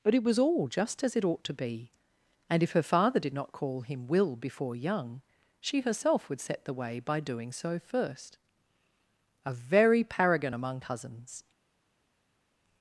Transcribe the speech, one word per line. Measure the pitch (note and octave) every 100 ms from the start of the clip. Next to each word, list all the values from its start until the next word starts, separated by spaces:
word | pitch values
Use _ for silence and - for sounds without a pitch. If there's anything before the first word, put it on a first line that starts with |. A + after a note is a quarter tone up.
But | G#3+
it | B3+
was | A3+ A3+
all | C#4 E4+ C3+
just | - G#3+ -
as | B3
it | A3+
ought | F#3+ E3
to | -
be; | D3 B2+ A2+ A#2+ _ _ _ _ _ _
and | E3+
if | E3+
her | F3
father | D#3 F3 A3 B3+
did | C#3+
not | C#3 C3+
call | - C#3+ C3
him | A#2+ C3+ B2
Will | F3+ F#3+ A#2+
before | C3 - C3 A#2+
young, | D3 G3+ A#2+ B2 _ _ _ _
she | - C#4
herself | B3+ G#3+ D4+ D4 -
would | C3+
set | - - -
the |
way | C3 A#2+ A#2+
by | B2 D3+
doing | C#3+ A#2 A#2
so | B2 E3+ E3+
first. | - B3+ D#3+ C#3+ - - _ _ _ _ _ _ _ _ _ _ C3+
A |
very | A#2+ B2 G3 A3+ A#3
paragon | A3+ - F3+ E3 C#3
among | A#2+ C3 C3
cousins! | - A#2+ B2+ A#2 B2 - _ _ _ _ _ _ _ _ _ _ _ _ _ _